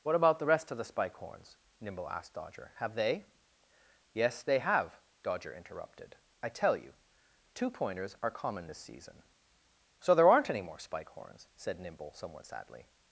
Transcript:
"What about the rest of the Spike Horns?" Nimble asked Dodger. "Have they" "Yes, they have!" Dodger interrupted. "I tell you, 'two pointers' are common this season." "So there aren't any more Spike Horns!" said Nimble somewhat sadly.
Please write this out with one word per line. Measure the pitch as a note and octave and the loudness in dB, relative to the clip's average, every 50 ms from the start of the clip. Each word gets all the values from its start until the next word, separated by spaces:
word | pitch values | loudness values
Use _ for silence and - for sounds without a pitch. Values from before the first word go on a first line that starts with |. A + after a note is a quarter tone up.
| _ | _
"What | D3+ D#3+ | 2 2
about | E3+ E3 E3 D#3 D#3 | 6 6 6 4 4
the | D#3 | 4
rest | C#3+ D#3+ D#3 - - | 4 4 2 2 -6
of | - A2+ | -6 -6
the | A2 - | -6 -4
Spike | - A2+ G2 F#2+ - | 0 -2 -2 -2 -2
Horns?" | - F#2+ - - - - - - _ _ _ _ _ | -10 -14 -14 -14 -16 -20 -20 -20 _ _ _ _ _
Nimble | A2+ G#2 F#2+ F2+ F2 - | -10 -8 -8 -8 -8 -6
asked | F2 F2 - - _ | -8 -8 -10 -10 _
Dodger. | - D#2+ E2 - - - - - | -10 -10 -10 -12 -16 -18 -16 -10
"Have | - A#2 A2 A2 | -8 -8 -6 -2
they" | A2+ G#2+ A2+ D3 G3+ G3+ _ _ _ _ _ _ _ _ _ _ _ _ _ _ _ _ _ _ | 0 2 2 2 0 -4 _ _ _ _ _ _ _ _ _ _ _ _ _ _ _ _ _ _
"Yes, | A2 A2+ A#2+ - - | 2 2 2 2 -2
they | - - C#3 | 0 2 2
have!" | C3 - F3 G#3 D3+ F#2 E2 - - _ _ _ _ | 2 4 2 2 2 2 -2 -10 -20 _ _ _ _
Dodger | - G2+ F2+ F2+ - D#2+ - | -2 -2 -2 -2 -4 -10 -12
interrupted. | F2 F2 - F2+ E2+ E2 - - - - - - - _ _ _ _ | -12 -14 -12 -12 -12 -12 -12 -16 -18 -18 -18 -20 -20 _ _ _ _
"I | - A#2+ | -10 -8
tell | - - G#3 F#3 A#2 | -4 2 2 2 2
you, | D#2+ - C#2 - _ _ _ _ _ _ _ _ _ _ _ _ | 2 -2 -14 -20 _ _ _ _ _ _ _ _ _ _ _ _
'two | - A#3+ B3+ | -4 -4 -4
pointers' | B3 - C#3+ G#2 F#2 F#2 F#2+ G2+ - - - | -2 -4 -4 -4 -2 -4 -6 -8 -6 -4 -4
are | A#2 | -4
common | - - - B2+ G#2 F#2 E2+ | -4 -2 -4 -4 -4 -4 -8
this | E2 - - | -10 -12 -14
season." | - - A#1 B1 - - - - - _ _ _ _ _ _ _ _ _ _ _ _ _ _ _ | -14 -16 -16 -16 -18 -20 -20 -20 -20 _ _ _ _ _ _ _ _ _ _ _ _ _ _ _
"So | - F3 F3 | 4 6 8
there | D#3 E3 F3+ | 10 10 10
aren't | A3 D4 C4+ - | 8 8 6 2
any | C#3+ G#2+ | -4 -4
more | F#2 E2 D#2 - | -4 -6 -12 -14
Spike | - - - D#2 D#2+ - | -10 -8 -8 -8 -8 -10
Horns!" | - - - - - - - _ _ | -16 -18 -18 -18 -20 -20 -20 _ _
said | - - G#2 F#2+ - | -8 -6 -6 -6 -6
Nimble | F#2 F2 E2 D2 D2+ D2 - | -8 -12 -12 -12 -14 -14 -12
somewhat | - - F2 D#2 C#2+ - | -12 -12 -12 -12 -14 -14
sadly. | - - A1 G1+ - B1 A#1+ B1+ _ _ _ _ _ | -12 -12 -12 -12 -14 -18 -20 -20 _ _ _ _ _